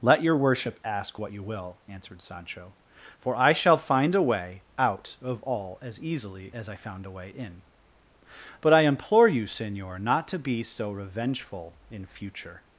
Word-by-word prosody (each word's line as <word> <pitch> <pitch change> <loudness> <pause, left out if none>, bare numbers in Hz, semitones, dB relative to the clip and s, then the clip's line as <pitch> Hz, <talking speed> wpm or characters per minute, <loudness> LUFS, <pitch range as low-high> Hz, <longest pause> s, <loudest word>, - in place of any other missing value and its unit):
Let 155 - +6
your 165 0 +4
worship 130 -4 0
ask 100 +1 -6
what 105 -1 -9
you 100 -1 -13
will," 95 -4 -10
answered 95 -2 -17
Sancho," 90 +1 -13 0.4
for 125 - -3
I 130 +4 +6
shall 160 0 +5
find 150 +2 +1
a 195 - +4
way 95 - -2 0.2
out - - -1
of 125 -3 -7
all 100 -8 -6
as 120 -3 -11
easily 105 -13 -8
as 115 -3 -10
I 105 - -10
found 95 0 -13
a 95 - -14
way 95 0 -14
in; 95 -5 -14 1.0
but 155 - +4
I 160 - +10
implore 210 - +5
you, 115 - -1
senor, 100 -3 -8
not 125 +9 0
to 185 - -5
be 125 -6 -4
so 105 -3 -6
revengeful 100 - -7
in 100 -4 -13
future." 100 0 -14
110 Hz, 180 wpm, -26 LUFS, 95-135 Hz, 1.0 s, I